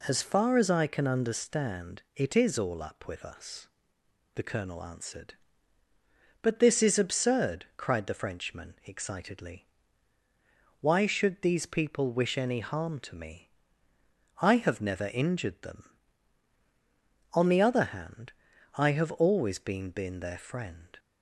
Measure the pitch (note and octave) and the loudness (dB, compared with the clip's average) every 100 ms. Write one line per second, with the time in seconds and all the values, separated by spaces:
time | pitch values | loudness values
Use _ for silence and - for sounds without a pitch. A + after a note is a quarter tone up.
0 | - C3 - G3 A#3 B3+ F#3 E3+ D3+ - | 0 -2 0 0 4 4 4 2 2 0
1 | C#3 B2+ A#2 A2 - D#3 C3 F2+ F2 F#2 | 0 0 -2 -4 -4 -4 -4 -6 -10 -14
2 | _ - C3+ A3+ A#3+ B2 F#2 E2+ D#2 _ | _ -4 2 4 2 0 -2 -4 -10 _
3 | - E2 - - - - - _ _ _ | -12 -12 -12 -16 -16 -16 -18 _ _ _
4 | _ _ _ - - A2+ F#2+ E2+ F2 E2+ | _ _ _ -10 -6 -6 -6 -10 -12 -12
5 | - - - - _ _ _ _ _ _ | -14 -14 -16 -20 _ _ _ _ _ _
6 | _ _ _ _ A3+ A3 A#3+ A#3 A3 G3 | _ _ _ _ -2 6 6 8 4 4
7 | F#3 - A#3+ C4 C3 F2 - - - A#2 | 0 2 2 2 0 -4 -12 -8 -2 -2
8 | G2 G2 G#2 F2 - E2+ D#2+ - - F#2 | -2 -6 -6 -6 -10 -10 -14 -18 -18 -12
9 | - F#2+ - F#2+ F2 E2+ _ _ _ _ | -10 -10 -10 -14 -14 -16 _ _ _ _
10 | _ _ _ _ _ _ _ _ C#3+ F3 | _ _ _ _ _ _ _ _ 2 4
11 | G#3 - G3+ F3+ F3+ F3 - - D3+ - | 2 2 0 2 0 0 -2 -4 -2 -2
12 | C3 A#2 A#2+ - B2+ B2 - D3+ E3 D3 | -2 0 0 -2 -2 -2 -4 -4 -4 -6
13 | - F2 D#2+ E2 _ _ _ _ _ _ | -10 -14 -14 -16 _ _ _ _ _ _
14 | _ _ _ - F3+ A#3+ G#3 A#2+ G2+ F#2+ | _ _ _ 2 4 6 4 0 -2 -2
15 | G2+ A#2+ D#3 F3+ G#2+ - E2+ - - _ | -2 0 0 0 -2 -4 -14 -14 -20 _
16 | _ _ _ _ _ _ _ _ _ _ | _ _ _ _ _ _ _ _ _ _
17 | _ _ _ E3+ F3+ F3+ G#3+ B3 C#3+ F#2+ | _ _ _ 2 4 6 6 4 0 -4
18 | E2 - A#2+ _ _ _ _ - D3 C#3+ | -12 -14 -18 _ _ _ _ 0 2 2
19 | D#3+ - E3+ G#3 A2 F#2 - F#2+ F#2+ F#2+ | -2 4 4 4 2 -2 -4 -4 -6 -6
20 | F#2 F#2 F2 F2 - B2+ F2+ E2 E2+ - | -6 -4 -6 -8 -10 -10 -10 -12 -20 -20
21 | _ _ | _ _